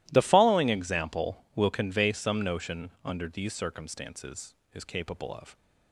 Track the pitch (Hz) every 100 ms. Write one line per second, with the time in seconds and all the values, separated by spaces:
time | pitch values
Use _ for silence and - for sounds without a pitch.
0 | - 131 - 185 233 190 135 104 90 85
1 | 78 87 82 - _ - 101 - 101 101
2 | 104 104 110 107 98 85 - 85 87 _
3 | - 90 82 90 101 - 87 - 78 -
4 | 60 - 67 - - _ _ 92 - 95
5 | 85 87 64 - - - _ _ _